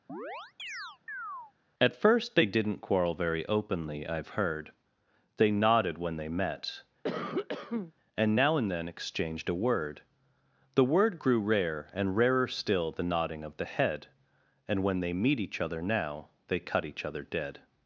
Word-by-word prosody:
At -, -, +5 dB
first 235 Hz, +2 st, +4 dB
they -, -, +8 dB
didn't 105 Hz, 0 st, 0 dB
quarrel 90 Hz, -3 st, +1 dB
very 80 Hz, -1 st, -1 dB
openly, 85 Hz, -9 st, -2 dB
I've 80 Hz, -2 st, -4 dB
heard; 80 Hz, -1 st, -2 dB, 0.6 s
They 110 Hz, -1 st, +6 dB
nodded 110 Hz, -1 st, +4 dB
when 85 Hz, -2 st, -3 dB
they 75 Hz, 0 st, -6 dB
met, 95 Hz, -, -3 dB, 1.4 s
and 110 Hz, 0 st, +4 dB
now 145 Hz, +7 st, +5 dB
and 110 Hz, -10 st, +1 dB
then 85 Hz, -1 st, -3 dB
exchanged 80 Hz, -1 st, -4 dB
a -, -, +1 dB
word: 85 Hz, -8 st, 0 dB, 0.7 s
The 135 Hz, -, +7 dB
word 180 Hz, -, +4 dB
grew 125 Hz, -7 st, +3 dB
rare, 85 Hz, -8 st, 0 dB
and 95 Hz, 0 st, -1 dB
rarer 130 Hz, +2 st, +5 dB
still 85 Hz, -6 st, 0 dB
the 85 Hz, -, -5 dB
nodding 80 Hz, -3 st, -1 dB
of 75 Hz, 0 st, -12 dB
the -, -, -3 dB
head, -, -, -1 dB, 0.6 s
And 100 Hz, -2 st, 0 dB
when 95 Hz, -2 st, +1 dB
they 85 Hz, -1 st, -1 dB
meet 125 Hz, +11 st, +2 dB
each 100 Hz, -4 st, -4 dB
other 80 Hz, -1 st, -3 dB
now, 80 Hz, -7 st, -2 dB, 0.2 s
they -, -, 0 dB
cut -, -, -1 dB
each -, -, -7 dB
other -, -, -6 dB
dead. -, -, -5 dB
95 Hz, 150 wpm, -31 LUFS, 80-115 Hz, 1.4 s, they